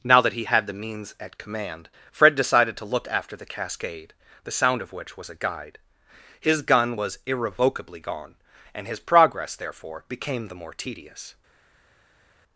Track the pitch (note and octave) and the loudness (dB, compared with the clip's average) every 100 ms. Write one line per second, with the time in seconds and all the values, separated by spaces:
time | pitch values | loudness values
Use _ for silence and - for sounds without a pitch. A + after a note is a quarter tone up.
0 | B2 B2+ A#2 G#2+ G#2+ A#2 G2+ G2 A2 G#2+ | 8 8 8 -2 0 0 0 -8 -8 -8
1 | G2+ - F#2+ - - A2 G2 D#2+ E2+ - | -10 -12 -14 -14 -10 -8 -6 -10 -16 -20
2 | - - D3+ C#3 B2+ B2 A#2 A2 G#2 A#2+ | -20 6 6 6 4 4 4 -2 -4 -4
3 | - G#2 - G2+ G2+ - F#2 - F#2 E2 | -2 -6 -6 -14 -12 -8 -8 -6 -8 -10
4 | D#2+ _ _ - - - C3 B2 F#2 F2+ | -16 _ _ -18 -10 0 0 0 -4 -10
5 | E2+ - F2+ E2 G2+ E2 D2+ - _ _ | -12 -14 -16 -4 -4 -4 -12 -18 _ _
6 | _ - - - D#3 D#3 B2+ C3 A#2+ A2+ | _ -20 -20 -4 0 0 4 4 4 -2
7 | G#2 - - C3 A2+ F#2+ C3 - - F2 | -6 -6 -6 -4 -4 2 0 0 -14 -10
8 | F#2+ D#2+ D2 _ _ - - G#2+ G2 A2 | -8 -8 -10 _ _ -20 -14 -12 -8 -10
9 | - F3 D#3+ G2 D#2 - E2 - E2 D#2+ | 6 8 8 4 -8 -8 -10 -10 -12 -12
10 | _ F2 - B2+ G#2+ F2+ E2 - C3+ G#2 | _ -8 -6 -6 -6 -12 -12 -10 -10 -10
11 | D2+ - - - _ _ _ _ _ _ | -14 -18 -18 -20 _ _ _ _ _ _
12 | _ _ _ _ _ | _ _ _ _ _